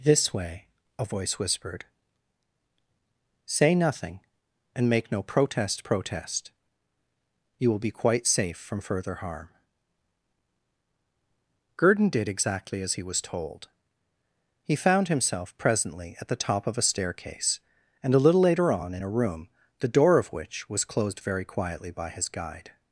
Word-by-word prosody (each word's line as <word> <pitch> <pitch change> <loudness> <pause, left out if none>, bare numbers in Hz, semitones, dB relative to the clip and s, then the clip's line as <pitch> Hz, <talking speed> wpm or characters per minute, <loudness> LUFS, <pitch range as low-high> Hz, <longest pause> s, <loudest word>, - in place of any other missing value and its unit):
"This 150 0 +6
way," 85 -2 -7 0.3
a - - -3
voice - - -3
whispered. - - -3 1.6
"Say 150 +4 +4
nothing, 115 - -1 0.5
and 120 -1 +1
make 115 -1 +1
no 105 -3 -1
protest 135 -5 0
protest. - - -4 1.1
You 125 - +2
will 105 -3 0
be 110 0 -5
quite 120 0 +2
safe 85 -1 +3
from 105 - -8
further 95 -2 -5
harm." 85 -2 -10 2.3
Gurdon 200 +4 +6
did 105 - -1
exactly 95 -1 -2
as 95 - 0
he 100 - -8
was 90 0 -1
told. - - -9 1.0
He 150 +4 -2
found 190 0 +5
himself 115 - 0
presently 90 -6 0
at - - -13
the - - -1
top 100 - -1
of 115 - -4
a - - +5
staircase, 90 -3 -1 0.4
and 130 -1 0
a 135 0 +6
little 170 +5 +7
later 175 -1 +5
on 90 -1 -4
in 90 +1 -8
a 95 - -6
room, 100 -8 -2 0.3
the - - -3
door - - +7
of - - -6
which - - -9
was - - +1
closed 105 -4 -3
very 95 -1 -4
quietly 90 -2 -6
by 85 -1 -9
his 85 0 -3
guide. - - -11
105 Hz, 145 wpm, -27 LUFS, 90-135 Hz, 2.3 s, little